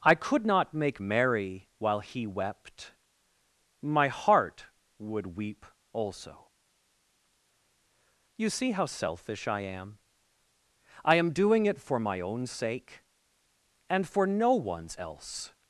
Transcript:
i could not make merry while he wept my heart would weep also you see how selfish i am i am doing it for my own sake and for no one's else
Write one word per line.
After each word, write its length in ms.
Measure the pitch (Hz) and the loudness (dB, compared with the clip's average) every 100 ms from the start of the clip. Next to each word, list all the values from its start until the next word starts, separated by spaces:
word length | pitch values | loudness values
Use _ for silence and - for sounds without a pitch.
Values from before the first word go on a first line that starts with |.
i 120 | 160 | 6
could 300 | 165 - 285 | 6 4 0
not 280 | 214 190 160 | 4 2 2
make 280 | 156 147 123 | 0 -2 -2
merry 680 | 98 110 127 117 95 92 _ _ | 0 2 4 2 -2 -8 _ _
while 200 | 107 104 | -2 -2
he 260 | 104 127 | -4 -8
wept 680 | 110 98 98 - - - - _ _ _ _ _ _ _ _ _ | -6 -4 -6 -8 -20 -20 -20 _ _ _ _ _ _ _ _ _
my 260 | 147 151 139 | 0 2 2
heart 600 | - - 202 90 - - _ _ _ | 2 4 4 4 -10 -20 _ _ _
would 400 | 107 107 92 87 | -6 -6 -6 -8
weep 280 | 107 98 - _ _ | -8 -10 -20 _ _
also 600 | 113 104 90 78 76 - _ _ _ _ _ _ _ _ _ _ _ _ _ _ _ _ _ _ - | -6 -6 -8 -16 -20 -20 _ _ _ _ _ _ _ _ _ _ _ _ _ _ _ _ _ _ -4
you 120 | 220 | -4
see 220 | - 254 | 0 -2
how 140 | 190 | 0
selfish 600 | 160 - 90 87 - 104 - | -2 -2 -4 -4 -10 -8 -4
i 120 | 104 | -4
am 380 | 98 95 95 107 _ _ _ _ _ _ _ _ _ - | -6 -10 -12 -18 _ _ _ _ _ _ _ _ _ -4
i 140 | - 165 | 4 4
am 160 | 170 | 4
doing 320 | 156 208 226 | 2 4 4
it 140 | 208 - | 2 -2
for 200 | - 127 | -2 -2
my 220 | 107 92 | 0 -2
own 260 | 90 117 127 | -4 -4 -6
sake 560 | - 113 127 _ - _ _ _ _ _ _ _ _ _ | -6 -6 -6 _ -20 _ _ _ _ _ _ _ _ _
and 180 | 190 180 | -2 0
for 180 | 202 | 0
no 280 | 190 202 233 | 0 2 4
one's 440 | 247 107 82 82 - | 2 0 -6 -8 -10
else 560 | 85 76 - - - _ | -10 -10 -14 -14 -14 _